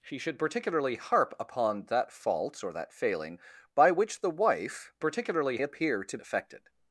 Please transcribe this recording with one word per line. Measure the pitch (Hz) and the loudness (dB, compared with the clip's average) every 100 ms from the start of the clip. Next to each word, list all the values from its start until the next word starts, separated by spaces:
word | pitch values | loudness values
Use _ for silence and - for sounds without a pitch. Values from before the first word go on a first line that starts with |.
She | - 135 | -10 -6
should | 165 143 | -6 -2
particularly | 156 - - 160 135 | -2 -2 -2 0 0
harp | 117 - 233 135 - | -2 2 2 2 -2
upon | 113 127 113 104 | -8 0 2 0
that | - 117 - | 0 0 0
fault | - 110 85 110 - | -4 -2 0 -2 -6
or | 95 | -8
that | 82 - | -6 -10
failing | - 117 87 78 85 - - _ | -2 -2 0 -4 -10 -18 -20 _
by | - 165 | 6 6
which | 175 214 - | 6 0 0
the | 185 | -4
wife | 160 214 87 110 - - _ | 2 2 2 -2 -8 -16 _
particularly | 156 190 226 170 139 120 | -2 -2 -2 0 0 0
appear | 143 - 151 107 | -4 -2 0 0
to | 98 123 | -4 -10
affected. | - 101 - - _ _ _ | -2 -4 -4 -20 _ _ _